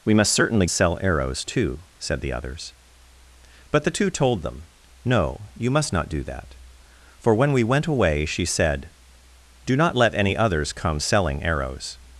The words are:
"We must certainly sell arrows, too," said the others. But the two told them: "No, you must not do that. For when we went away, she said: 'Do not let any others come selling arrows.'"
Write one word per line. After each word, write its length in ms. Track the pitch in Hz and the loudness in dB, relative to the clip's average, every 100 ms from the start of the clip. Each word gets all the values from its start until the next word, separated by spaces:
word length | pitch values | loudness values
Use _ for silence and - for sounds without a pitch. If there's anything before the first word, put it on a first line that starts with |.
"We 100 | - | 4
must 200 | 107 104 | 4 4
certainly 320 | - - 110 87 | 2 2 2 2
sell 300 | - 90 85 | 2 0 2
arrows, 420 | 95 78 65 64 | 0 0 0 -4
too," 400 | - 135 87 71 - _ | -4 -2 -2 -4 -14 _
said 220 | - 71 | -6 -4
the 120 | 67 | -4
others. 400 | 60 60 71 - - - - - - - - - - - | -6 -8 -12 -16 -18 -20 -20 -20 -20 -20 -20 -20 -20 -2
But 120 | 196 | 0
the 80 | 190 | 0
two 180 | - 196 | -2 -2
told 340 | - 131 110 | 2 0 0
them: 240 | 69 64 78 - - - | -4 -10 -18 -20 -20 -8
"No, 440 | 117 120 71 65 104 | 0 2 2 -4 -14
you 140 | - 117 | -6 0
must 240 | 147 143 | 0 0
not 160 | 87 71 | -2 -2
do 140 | 76 | -6
that. 320 | 67 62 - - - - - - - - | -6 -12 -14 -20 -20 -20 -20 -20 -20 -2
For 160 | 117 | 2
when 180 | 107 143 | 4 4
we 100 | 135 | 2
went 240 | 110 139 151 | 2 0 0
away, 380 | 139 90 73 | 2 2 2
she 200 | 76 - | -2 -2
said: 440 | 87 - 82 71 - - - - - - - - | -2 0 0 0 -8 -20 -20 -20 -20 -20 -20 -12
'Do 100 | - | -2
not 220 | 131 170 | 0 2
let 200 | 123 113 | 4 2
any 220 | 98 101 - | 4 0 2
others 360 | 113 80 73 | 0 0 -2
come 260 | - 87 73 | -4 -4 -2
selling 440 | - 107 82 69 | 0 0 0 -2
arrows.'" 540 | 82 78 65 65 - - - | -2 -2 -4 -8 -14 -16 -20